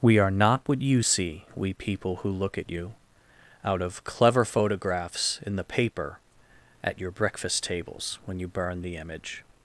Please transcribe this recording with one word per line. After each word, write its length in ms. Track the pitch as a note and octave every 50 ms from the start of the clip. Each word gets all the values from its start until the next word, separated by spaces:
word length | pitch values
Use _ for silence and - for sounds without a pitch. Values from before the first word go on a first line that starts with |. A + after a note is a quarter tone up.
| -
We 140 | A#2 A2
are 140 | G#2 G2 G2
not 300 | F#2+ G2 G#2 G#2+ B2 C3+ _
what 160 | - C#3+ C3
you 220 | C#3 C3+ C3+ B2
see, 420 | A2 - - - F#2 E2+ D2+ - - _ -
we 160 | F#2+ F#2+ F#2+
people 480 | F#2+ - - - G2 - - F#2+ F2+ -
who 60 | - G2+
look 280 | F#2+ F#2+ G2 G2 -
at 140 | F2+ D#2+ -
you 220 | F2 E2+ E2+ G#2 A2+ _ _ _ _ _ _ _ _ - - - - _ -
out 160 | G#2 F#2+ F2+
of 240 | F2+ F2+ F#2 - _
clever 400 | - - - A#2+ A#2 B2 B2+ A2+
photographs 960 | - - A2+ G#2 G#2 G#2 F#2 - G2 F2+ F2 F2 F2 - - - - - - -
in 100 | G2+ G2+
the 80 | F#2+ F2+
paper 540 | - - - A#2+ A2+ _ - D#2 C#2+ - - _ _ _ - _ _ - - _ _ _ _ -
at 160 | - - -
your 100 | F#2 F2+
breakfast 540 | F2+ - G#2+ G2 - - - F2+ - - -
tables. 540 | - F2+ F2 E2+ - - - - - - - -
When 120 | - F#2 F2+
you 80 | F2+
burn 360 | F2+ - F#2+ F2+ F2+ F2+ F2+
the 160 | F2+ F2+ F2 E2
image 480 | D#2 E2 D#2+ D#2+ - - - - - _ _ _